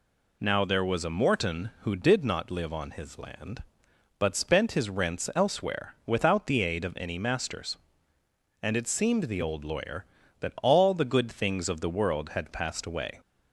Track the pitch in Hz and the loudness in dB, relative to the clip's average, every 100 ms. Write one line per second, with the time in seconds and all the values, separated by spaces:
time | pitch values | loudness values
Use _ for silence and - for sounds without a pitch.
0 | _ _ _ _ 104 101 95 95 92 90 | _ _ _ _ 2 2 4 2 2 0
1 | 85 85 143 214 98 82 101 - - 92 | -2 0 2 2 0 -4 -8 -6 -4 0
2 | 147 214 135 85 - 90 82 80 71 - | 4 4 4 -2 -2 -6 -4 -6 -8 -10
3 | 73 - - - 78 113 - _ _ _ | -12 -12 -14 -12 -12 -12 -12 _ _ _
4 | _ _ 101 - - 175 226 160 104 98 | _ _ 0 2 4 6 6 0 0 0
5 | 87 87 - - 196 - 80 - - _ | 0 0 -2 0 0 0 -4 -6 -10 _
6 | - 117 156 208 - 135 87 82 90 - | -2 2 4 2 2 0 2 -2 -4 -6
7 | 87 85 113 127 - - - - _ _ | -6 -4 -2 -2 -4 -8 -10 -14 _ _
8 | _ _ _ _ _ _ 107 113 117 - | _ _ _ _ _ _ -2 -2 -2 0
9 | 220 233 147 95 82 78 73 76 - 80 | 2 0 0 -2 -2 -4 -4 -6 -6 -10
10 | - _ _ _ 92 - 120 156 190 185 | -12 _ _ _ -8 0 4 6 6 2
11 | 127 127 117 - 101 95 87 80 85 90 | 2 2 0 -2 -2 0 -2 -2 -2 0
12 | 101 78 76 92 80 - 82 - - 82 | 0 0 -2 -6 -6 -6 -6 -6 -8 -6
13 | 60 - _ _ _ | -6 -10 _ _ _